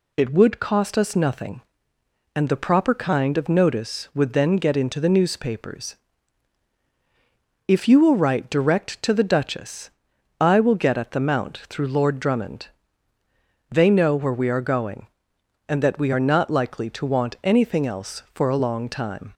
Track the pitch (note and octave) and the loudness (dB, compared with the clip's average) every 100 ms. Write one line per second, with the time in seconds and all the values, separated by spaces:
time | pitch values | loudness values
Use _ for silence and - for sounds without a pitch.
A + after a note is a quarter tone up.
0 | _ - B2+ D#3 A3+ - - G#3 G3+ - | _ -4 0 4 4 2 -4 -2 0 -2
1 | G#3 F3+ D3+ - G2+ A#2+ _ _ _ _ | -2 0 -2 -2 -12 -12 _ _ _ _
2 | _ _ _ D3+ D3 C#3 - F3+ F#3 B3 | _ _ _ -4 -2 -2 2 2 2 -2
3 | - D3+ C3+ D3+ D3 E3+ F3 A2+ A2+ - | 0 0 0 -2 0 2 2 0 -8 -12
4 | - C#3 C#3 B2 D3 F#3+ D#3+ C#3 C3 D3 | -10 -2 0 2 2 2 0 0 -2 -2
5 | E3 F#3+ F3+ - B2+ A2 - - - - | 2 2 2 -4 -8 -8 -10 -14 -16 -16
6 | _ _ _ _ _ _ _ _ _ _ | _ _ _ _ _ _ _ _ _ _
7 | _ _ _ _ _ _ - F#3+ - C4+ | _ _ _ _ _ _ 0 2 6 6
8 | D#4+ B3 D3 B2+ - D3 C3+ F#3 - - | 6 4 2 0 -2 0 2 0 -2 -6
9 | - G#3+ G3 E3+ C3 - - - - _ | 0 0 2 2 0 -10 -12 -16 -18 _
10 | _ _ _ _ D#3+ G3+ A3+ G#3 C#3+ A#2+ | _ _ _ _ 2 4 4 2 0 0
11 | A#2 C3+ C#3 C#3 - - - - C#3 C#3+ | -4 -4 -2 -2 -4 -12 -14 -6 -2 0
12 | C#3+ C3+ C#3+ B2 F#2+ - - _ _ _ | 0 0 -2 -2 -6 -12 -18 _ _ _
13 | _ _ _ _ _ _ _ C#3 F3+ G3 | _ _ _ _ _ _ _ 2 4 4
14 | D#3+ D3 C#3 B2 B2 B2+ B2 B2+ A2 F#2+ | 2 0 -2 -2 0 -2 -2 -2 -4 -10
15 | - _ _ _ _ _ - C#3+ C#3 C#3+ | -18 _ _ _ _ _ -6 0 0 0
16 | C#3+ C3 C3 D#3 - D3+ B2 - A2+ - | -2 0 2 2 0 -2 -2 -6 -10 -6
17 | C#3 C3 A#2+ - F#3+ A#3 A#3 D#3+ C3+ G2 | -4 -2 -2 -4 0 2 2 -2 -2 -6
18 | G2+ - _ - C#3 C#3 B2 A#2 A#2+ - | -10 -16 _ -4 -2 0 -2 -4 -8 -8
19 | A2+ F#2 G#2+ | -8 -8 -14